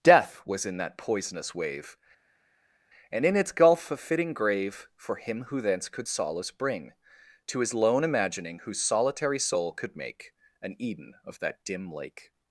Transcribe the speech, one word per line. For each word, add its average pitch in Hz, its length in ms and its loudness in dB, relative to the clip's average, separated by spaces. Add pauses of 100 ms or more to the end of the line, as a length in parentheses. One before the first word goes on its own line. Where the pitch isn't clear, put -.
Death - 440 8
was 98 180 -2
in 92 120 -6
that 90 200 -6
poisonous 92 560 -4
wave, 73 420 -6 (1160)
And 123 140 0
in 190 100 4
its 196 160 0
gulf 165 380 6
a 143 80 -4
fitting 165 340 -2
grave 101 640 -2
For - 200 -6
him 117 300 -8
who 139 140 -6
thence 95 300 -2
could 120 180 -10
solace 85 460 -4
bring 120 400 -6 (560)
To 127 120 -4
his 117 140 0
lone 117 300 4
imagining, 95 560 -2
Whose 98 240 -8
solitary 135 600 0
soul 85 340 -2
could - 240 -10
make - 360 -12 (280)
An 98 160 -10
Eden 85 360 -8 (120)
of - 140 -16
that - 260 -6
dim 92 260 -8
lake. 73 400 -14 (180)